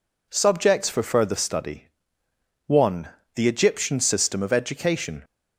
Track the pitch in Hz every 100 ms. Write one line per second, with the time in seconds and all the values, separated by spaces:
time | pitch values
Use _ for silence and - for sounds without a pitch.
0 | _ _ _ - 208 175 202 190 - -
1 | 110 120 104 95 - 85 73 - _ _
2 | _ _ _ _ _ _ - 147 117 90
3 | 80 - _ - 117 117 208 - - 135
4 | - 101 - 98 98 123 123 139 175 170
5 | - 76 - _ _